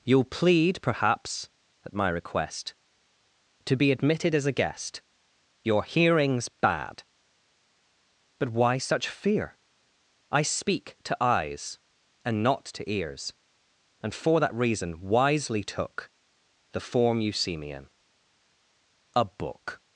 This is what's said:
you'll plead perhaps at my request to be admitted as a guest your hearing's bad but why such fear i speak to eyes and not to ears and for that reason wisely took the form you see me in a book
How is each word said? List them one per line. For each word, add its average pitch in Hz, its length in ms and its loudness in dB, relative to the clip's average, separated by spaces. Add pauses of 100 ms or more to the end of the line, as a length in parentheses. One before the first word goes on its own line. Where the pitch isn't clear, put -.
you'll 131 200 6
plead 170 580 2
perhaps - 680 -2 (360)
at - 80 -16
my 98 160 0
request - 640 -4 (920)
to 135 100 2
be 139 160 4
admitted 156 420 2
as 143 120 0
a 143 60 2
guest - 500 -4 (640)
your 104 200 4
hearing's 151 680 2
bad - 540 -2 (1400)
but 127 100 -2
why 120 300 2
such 135 280 -2
fear 196 500 -2 (760)
i 147 100 2
speak - 600 -4
to - 180 -4
eyes 87 560 0 (480)
and 113 160 0
not 123 240 0
to - 240 -10
ears 82 440 -6 (680)
and 110 140 -6
for 160 240 2
that 151 140 0
reason 104 480 -2
wisely 120 640 2
took - 460 -8 (640)
the - 80 -4
form 117 420 2
you 107 100 0
see 90 260 -4
me 73 140 -10
in 69 180 -14 (1300)
a 120 100 4
book - 560 -10 (140)